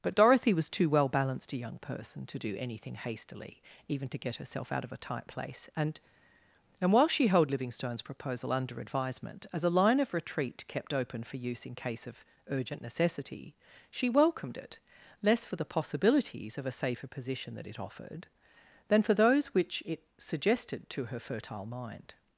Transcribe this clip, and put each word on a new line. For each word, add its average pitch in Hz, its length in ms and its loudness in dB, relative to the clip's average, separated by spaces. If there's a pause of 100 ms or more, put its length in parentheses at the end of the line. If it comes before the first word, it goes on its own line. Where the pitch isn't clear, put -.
But 180 140 -2
Dorothy 233 380 8
was 160 160 0
too 170 200 2
well 143 200 6
balanced 135 440 0
a 139 40 -4
young 120 220 -8
person - 480 -8
to 139 120 -8
do 104 180 -4
anything 120 380 -8
hastily, - 640 -10 (260)
even 131 220 -2
to - 80 -6
get 123 200 -4
herself - 340 -6
out 131 120 -2
of 120 80 -10
a - 60 -10
tight - 320 -6
place; - 480 -10
and 156 240 0 (840)
and 185 120 4
while 269 160 8
she 262 180 2
held 170 240 4
Livingstone's 123 520 -4
proposal 127 500 -6
under 127 260 -2
advisement 131 720 -6
as 165 140 -2
a 175 40 4
line 196 300 6
of 277 140 0
retreat 151 560 -4
kept - 240 -6
open 123 320 -2
for - 100 -10
use 123 300 -6
in 123 100 -10
case 120 320 -6
of - 160 -14 (240)
urgent 139 340 -4
necessity - 760 -2 (340)
she - 180 -2
welcomed 262 480 2
it - 220 -12 (420)
less 208 240 4
for - 120 -6
the - 80 -4
possibilities 170 920 2
of 131 80 -6
a 131 60 -2
safer 127 380 -2
position 127 460 -6
that - 120 -10
it - 140 -10
offered - 480 -12 (580)
than 214 160 6
for 214 100 4
those 233 340 6
which - 380 0
it 160 200 -6 (120)
suggested - 720 -2
to 123 180 -4
her 117 120 -6
fertile 107 460 -8
mind. 113 500 -10 (220)